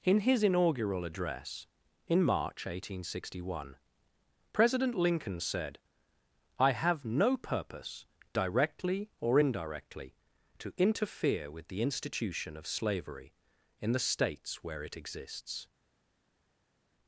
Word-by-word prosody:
In 195 +3 +6
his 250 0 +4
inaugural 145 - +3
address 80 - -5 0.4
in 175 +3 +5
March, - - +1
eighteen 90 +1 -6
sixty 90 +1 -6
one, 80 -7 -6 0.8
President 245 +2 +4
Lincoln 170 - +1
said: - - -2 0.8
"I 135 +1 +7
have 160 +1 +1
no 195 - +4
purpose, - - -6 0.3
directly 195 +3 +1
or 120 +5 +5
indirectly, 80 - 0 0.4
to - - -8
interfere 195 - +2
with 80 +2 -13
the 95 +3 -5
institution 115 - -2
of 80 - -13
slavery 95 - -3 0.5
in 110 +3 +1
the 130 -1 +2
States - - 0
where - - -6
it - - -9
exists. - - -8
130 Hz, 110 wpm, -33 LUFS, -, 0.8 s, I